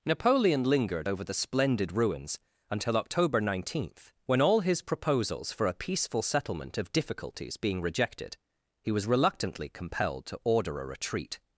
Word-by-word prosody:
Napoleon 185 - +4
lingered 125 -8 +2
over 100 0 -2
the 95 - -5
splendid 125 -9 +1
ruins 90 -10 0 0.3
until 105 +2 -1
October 155 +4 +2
nineteenth, 100 -3 -4
when 130 0 +4
all 210 +9 +6
his 180 -3 +2
proposals 145 - -1
for - - 0
a - - +1
peaceful - - -1
settlement - - -2
of - - -4
difficulties - - -3
being 95 -4 -1
rejected, 85 -1 -2 0.4
he 110 - -2
was 105 +1 -1
reluctantly 125 +2 +2
compelled 75 -6 -4
to - - -8
order 115 -10 +2
a 65 - -7
retreat. 65 - -5
115 Hz, 150 wpm, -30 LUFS, 95-140 Hz, 0.4 s, all